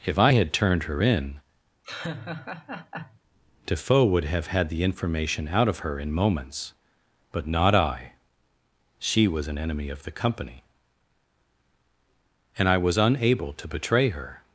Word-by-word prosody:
If - - -3
I 135 +2 +7
had 105 - +3
turned 90 -5 +2
her 75 +3 -3
in, 75 - +1 2.2
Defoe 130 0 +3
would 90 -7 +2
have 85 +2 -3
had 90 -3 0
the 85 +3 -3
information 80 -4 -2
out 110 +6 +3
of - - -2
her 75 -4 -6
in 75 +1 -6
moments; 80 -7 -2 0.6
but - - -5
not 85 +5 +3
I. 65 -10 +1 0.9
She 110 -1 +3
was 75 -6 -3
an 75 - -6
enemy 75 -2 -5
of 70 0 -10
the - - -10
Company. 115 0 -5 1.9
And 95 -1 +3
I 95 - +6
was 90 +2 +1
unable 115 - +2
to 80 - -12
betray 115 +11 +2
her. 70 -8 -12
85 Hz, 140 wpm, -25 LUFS, 75-105 Hz, 2.2 s, I